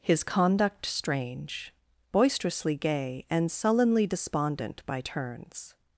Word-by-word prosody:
His 165 -3 +3
conduct 200 +2 +2
strange; 125 - -4 0.4
boisterously 180 - +2
gay 140 -4 -3
and 165 0 +1
sullenly 225 +1 +4
despondent 150 -6 -3
by 135 -2 -4
turns. 125 0 -8
160 Hz, 100 wpm, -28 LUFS, 135-200 Hz, 0.4 s, sullenly